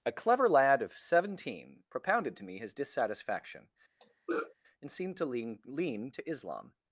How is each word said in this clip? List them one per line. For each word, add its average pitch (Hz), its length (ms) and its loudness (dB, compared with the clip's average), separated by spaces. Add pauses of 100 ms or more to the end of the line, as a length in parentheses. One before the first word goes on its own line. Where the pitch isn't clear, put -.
A 123 80 0
clever 247 380 4
lad 139 320 8
of 98 160 -6
seventeen 170 920 0
propounded 185 460 -2
to 101 60 -14
me 92 140 -12
his 104 180 -10
dissatisfaction, 107 1000 -6 (1120)
and 139 100 -12
seemed 185 240 -8
to 170 100 -6
lean 117 400 -6
lean 131 460 -6
to - 180 -12
Islam. 71 480 -10 (160)